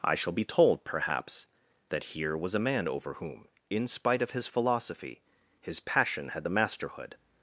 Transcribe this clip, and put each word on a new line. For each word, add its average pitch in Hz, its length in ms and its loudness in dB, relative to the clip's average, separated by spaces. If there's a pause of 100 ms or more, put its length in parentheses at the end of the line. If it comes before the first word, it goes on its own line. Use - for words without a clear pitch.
I 78 120 4
shall 87 180 -2
be 110 120 0
told, 127 380 6
perhaps, - 600 -4 (440)
that - 260 -4
here 78 200 -2
was 90 200 -2
a 107 100 0
man 123 220 0
over 69 280 -4
whom, 67 320 -10 (220)
in 110 180 0
spite 123 360 2
of 117 80 -4
his 123 160 -4
philosophy, 120 760 -2 (400)
his 85 180 -6
passion - 520 0
had 78 160 -6
the 85 60 -2
masterhood. - 640 0 (260)